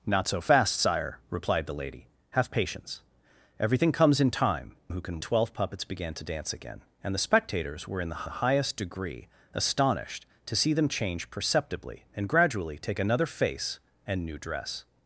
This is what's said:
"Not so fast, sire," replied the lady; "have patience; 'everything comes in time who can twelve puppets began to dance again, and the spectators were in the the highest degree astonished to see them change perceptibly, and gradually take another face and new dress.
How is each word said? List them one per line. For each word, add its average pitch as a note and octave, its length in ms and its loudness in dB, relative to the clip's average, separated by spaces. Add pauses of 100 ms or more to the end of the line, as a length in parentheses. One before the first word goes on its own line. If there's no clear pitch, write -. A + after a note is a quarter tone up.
"Not G2 220 4
so F2+ 140 -2
fast, C#3 380 6
sire," E2 400 0 (100)
replied E2+ 380 0
the D2 80 -4
lady; C2+ 320 -8 (240)
"have B2+ 180 2
patience; - 520 -4 (580)
'everything B2 320 4
comes D3 280 6
in C3+ 120 6
time D#2 440 0 (160)
who F2 80 -4
can E2+ 200 -6
twelve A2+ 320 2
puppets F#2 320 -4
began F2 300 -6
to - 100 -10
dance D#2 280 -6
again, A1 300 -10 (220)
and G2 100 -2
the - 120 -2
spectators D#2+ 600 0
were G2 140 -4
in E2+ 80 -2
the D#2+ 180 -6
the - 180 -6
highest C3+ 360 0
degree F2 500 -6 (260)
astonished - 720 0 (200)
to - 100 -6
see D3+ 180 2
them D3+ 160 4
change F2+ 400 -4
perceptibly, F2 760 -4 (100)
and G2+ 140 -2
gradually A2 500 0
take G2+ 200 -4
another A#2 280 2
face - 540 -2 (240)
and F#2 200 -2
new D2+ 140 -8
dress. - 460 -8 (200)